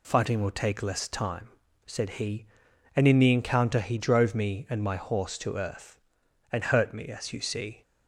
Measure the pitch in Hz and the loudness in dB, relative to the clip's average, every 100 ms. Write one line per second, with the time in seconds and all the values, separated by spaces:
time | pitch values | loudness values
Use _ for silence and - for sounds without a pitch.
0 | - 127 110 113 101 - 110 101 101 92 | 2 0 2 0 -2 -2 -2 -2 -6 -6
1 | - - 101 85 - _ _ _ - - | -8 -6 -6 -6 -14 _ _ _ -12 -6
2 | 104 - 107 107 - _ _ _ _ - | -6 -4 -6 -6 -12 _ _ _ _ 4
3 | 139 135 127 123 - 123 120 120 98 117 | 6 8 6 4 2 2 2 0 -2 -4
4 | - 117 117 110 104 98 - 113 104 92 | 2 4 4 2 -2 -4 -6 -4 -2 -4
5 | - 107 92 - 107 101 87 - - _ | -4 -4 -4 -6 -8 -6 -8 -10 -20 _
6 | _ _ _ _ _ 120 - 123 104 107 | _ _ _ _ _ -6 2 2 2 -4
7 | - 110 - - - - 104 110 _ _ | -12 -12 -10 -8 -8 -6 -8 -12 _ _